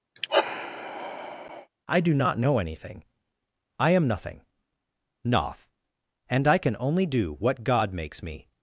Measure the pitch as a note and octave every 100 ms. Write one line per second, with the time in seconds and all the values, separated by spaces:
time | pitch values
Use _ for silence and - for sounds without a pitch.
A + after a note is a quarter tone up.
0 | _ _ - - - - - - - -
1 | - - - - - - - _ - E3+
2 | E3+ C#3+ A#2 E2+ C3+ B2+ E2+ D#2+ - D#2
3 | - _ _ _ _ _ _ - C#3 F#3
4 | C#3+ G2 - - _ _ _ _ _ _
5 | _ _ A#2+ A#2 C#2+ - _ _ _ _
6 | _ _ _ B2 C#3+ F3+ C#3+ G#2+ C3 E3+
7 | F#3 C3 F2 D2 A2 C3 A2+ A#2+ G#2 F2+
8 | D#2 - E2+ D2+ - _